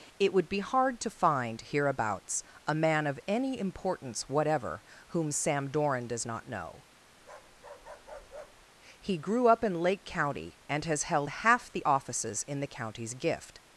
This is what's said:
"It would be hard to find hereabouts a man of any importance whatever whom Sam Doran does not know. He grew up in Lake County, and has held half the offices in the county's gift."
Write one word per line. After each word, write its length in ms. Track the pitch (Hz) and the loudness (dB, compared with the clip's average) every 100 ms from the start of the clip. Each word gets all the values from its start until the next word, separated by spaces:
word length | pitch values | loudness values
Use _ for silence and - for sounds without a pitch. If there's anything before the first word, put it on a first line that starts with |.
| - - | -20 0
"It 140 | 196 | 4
would 160 | 185 160 | 4 2
be 100 | 202 | -4
hard 400 | 196 262 262 240 | 0 2 2 0
to 80 | 226 | -8
find 520 | - 170 139 117 113 | 2 2 4 0 -6
hereabouts 800 | - 147 143 131 107 95 - - - - - | -2 2 2 2 0 -2 -4 -6 -6 -8 -2
a 80 | |
man 320 | 151 160 156 151 | 2 4 4 0
of 120 | 139 - | -4 -2
any 300 | 220 269 262 | -2 0 -2
importance 680 | 196 - 185 180 127 107 - | -4 -2 -4 -4 -6 -8 -2
whatever 560 | 139 151 151 101 76 - - - | 0 2 2 -2 -8 -12 -20 -4
whom 220 | 175 156 | -2 0
Sam 380 | 143 170 143 139 | 0 2 0 0
Doran 360 | 151 147 127 120 | 0 2 0 -2
does 180 | 117 | -4
not 220 | 117 113 - | -4 -6 -6
know. 380 | 107 82 - - - - - - - - - 480 - - - - - - 571 - - - - - - | -8 -8 -14 -20 -20 -20 -20 -20 -20 -20 -20 -20 -18 -18 -18 -16 -18 -16 -18 -18 -20 -20 -20 -20 -10
He 200 | - 175 | -4 -4
grew 280 | 165 233 240 | 0 4 6
up 140 | 226 | 6
in 160 | 220 170 | 4 2
Lake 240 | 175 196 | 2 2
County, 560 | - 180 147 131 165 - - | -4 -2 0 -2 -8 -14 -4
and 160 | 147 | -2
has 180 | 156 156 | 0 -2
held 280 | - 160 139 | 2 0 0
half 440 | - 226 240 - | 2 4 4 2
the 140 | 190 | -2
offices 580 | 151 139 - 120 113 101 | 4 2 2 -6 -4 -6
in 160 | - 143 | -6 -4
the 60 | 139 | -6
county's 480 | - 113 104 113 | -6 -8 -6 -10
gift." 460 | 123 165 123 - - - | -2 -2 -2 -6 -20 -20